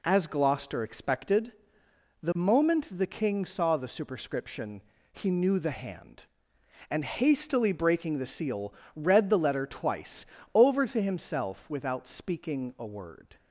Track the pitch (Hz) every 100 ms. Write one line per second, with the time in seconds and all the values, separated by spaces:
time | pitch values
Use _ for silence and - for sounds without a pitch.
0 | - 196 165 147 135 143 - 131 110 -
1 | - 127 - 202 233 _ _ _ _ _
2 | _ _ 156 175 180 247 311 330 - 180
3 | 185 - 214 202 185 - 165 156 123 -
4 | 147 123 - 131 - - 107 101 _ _
5 | _ - 196 180 180 196 151 - 120 87
6 | - - - _ _ _ _ - - 151
7 | 139 - 285 285 - 240 220 165 165 170
8 | 170 147 127 - 151 104 101 - - -
9 | 156 202 196 196 156 139 135 - 156 98
10 | - - - - - 220 262 269 254 233
11 | 196 185 - 147 101 95 - 143 135 127
12 | - - - 170 - 139 127 - 110 104
13 | 87 76 - - _